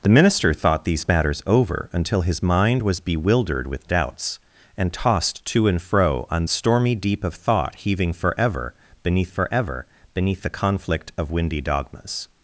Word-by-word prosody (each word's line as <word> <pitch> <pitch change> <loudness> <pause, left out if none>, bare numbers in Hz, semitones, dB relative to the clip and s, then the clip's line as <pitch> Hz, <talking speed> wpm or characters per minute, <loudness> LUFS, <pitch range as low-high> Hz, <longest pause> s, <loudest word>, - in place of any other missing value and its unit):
The 100 - +3
minister 140 - +7
thought 80 0 +1
these 80 -3 -2
matters 80 -5 +1
over 115 +5 +2
until 90 +3 0
his 85 -2 -2
mind 100 +8 +3
was 95 -3 -1
bewildered 85 - 0
with - - -9
doubts - - -2 0.4
and 90 -2 -1
tossed - - +1
to 110 -2 +2
and 90 -4 +1
fro 90 - +2
on 85 0 -1
stormy 120 +1 +3
deep 100 -1 -2
of - - -3
thought - - 0
heaving 95 -4 -1
forever - - -1 0.3
beneath 90 +1 0
forever 65 -7 -2 0.2
beneath 95 +1 -2
the - - -3
conflict 95 -4 -2
of 80 -3 -4
windy 85 -2 -2
dogmas. 70 0 -5
90 Hz, 160 wpm, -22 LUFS, 80-100 Hz, 0.4 s, minister